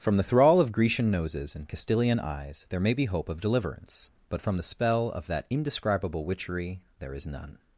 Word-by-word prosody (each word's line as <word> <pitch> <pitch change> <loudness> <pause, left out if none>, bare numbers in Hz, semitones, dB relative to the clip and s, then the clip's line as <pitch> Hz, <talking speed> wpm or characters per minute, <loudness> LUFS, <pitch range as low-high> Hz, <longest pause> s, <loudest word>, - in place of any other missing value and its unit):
From 105 -2 +2
the 95 - +3
thrall 135 - +7
of 155 -10 +3
Grecian 115 +1 +2
noses 80 -6 -3
and 75 0 -12
Castilian 120 +1 +2
eyes 75 -3 -8
there 90 - -4
may 110 +6 +2
be 140 - +1
hope 90 - -4
of 80 -1 -6
deliverance, 115 +6 -3 0.2
but - - -5
from 105 -4 -2
the 90 - -3
spell 115 +4 +2
of - - -9
that - - -4
indescribable 100 - -1
witchery 90 0 -5 0.2
there 65 +1 -10
is 70 - -7
none. 70 -3 -12
100 Hz, 200 wpm, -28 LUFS, 80-115 Hz, 0.2 s, thrall